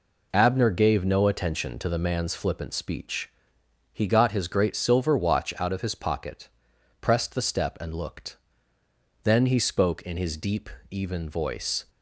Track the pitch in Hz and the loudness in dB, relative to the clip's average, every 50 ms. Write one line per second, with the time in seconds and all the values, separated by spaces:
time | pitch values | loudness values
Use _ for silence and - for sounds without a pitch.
0 | _ _ _ _ _ _ - 98 110 123 127 131 123 113 90 90 107 110 110 101 | _ _ _ _ _ _ 2 4 4 4 4 4 2 2 4 4 4 6 6 4
1 | 90 95 95 98 101 101 101 - 92 85 78 - - 65 58 - - 87 85 82 | 2 2 2 4 4 2 2 0 -4 -4 -4 -4 -6 -8 -8 -6 -4 -2 -2 0
2 | 85 87 87 85 85 82 - - - 95 80 - 73 - - - - - 80 62 | 0 0 0 0 -2 -4 -6 -2 -2 -2 -2 -2 -6 -8 -8 -10 -6 -6 -6 -6
3 | - - - - - _ _ _ _ _ _ _ _ _ _ _ _ _ _ - | -6 -8 -8 -8 -8 _ _ _ _ _ _ _ _ _ _ _ _ _ _ -4
4 | 110 92 113 110 117 110 101 104 87 85 - 101 104 104 - - - - 120 131 | -2 2 4 4 4 4 2 -2 -4 0 0 2 0 2 0 -4 2 2 2 2
5 | 127 151 151 104 85 85 76 65 - - - - - 90 92 90 - 85 - _ | 4 2 0 2 2 2 2 2 0 -4 -6 -4 -4 -4 -2 -4 -4 -6 -8 _
6 | - 85 76 73 - 73 - _ - _ _ _ _ _ _ _ _ _ _ _ | -4 -4 -4 -4 -6 -12 -14 _ -20 _ _ _ _ _ _ _ _ _ _ _
7 | - - 117 117 - - - 127 - - - - 80 69 - - - 80 80 80 | 2 2 2 2 0 -4 -6 -4 -4 -2 -2 -2 -2 -2 -4 -8 -8 -8 -6 -6
8 | 82 71 _ - _ - - _ _ _ _ _ _ _ _ _ _ _ _ _ | -6 -8 _ -12 _ -16 -18 _ _ _ _ _ _ _ _ _ _ _ _ _
9 | _ _ _ _ _ 107 110 120 127 127 127 123 - - - - 92 90 82 - | _ _ _ _ _ 2 4 4 4 4 2 2 0 0 2 2 2 2 2 -2
10 | - 92 85 90 90 82 78 78 85 98 104 104 - - - - - - 95 98 | -6 -8 -4 -2 -2 -4 -4 -4 -4 -4 -4 -4 -6 -10 -16 -16 -14 -10 -6 -6
11 | 95 85 92 85 82 78 78 85 78 69 60 - - - - - - _ _ _ | -4 -4 -4 -6 -6 -4 -4 -4 -2 -2 -4 -6 -6 -6 -6 -6 -8 _ _ _